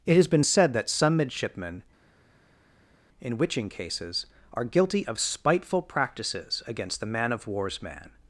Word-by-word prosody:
It 165 - +5
has 185 -1 +8
been 160 -3 +5
said 175 0 +6
that 110 -3 -1
some 155 +1 +4
midshipmen, 95 - -4 1.4
in 120 -3 -6
witching 130 - -1
cases, 85 -1 -5 0.3
are 115 +1 -4
guilty 185 - +2
of 115 - -6
spiteful 175 +8 +1
practices 180 - -3
against - - -5
the 115 - -6
man 115 +2 -1
of 115 -2 -6
war's 100 -2 -4
man. - - -13
125 Hz, 150 wpm, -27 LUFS, 110-170 Hz, 1.4 s, has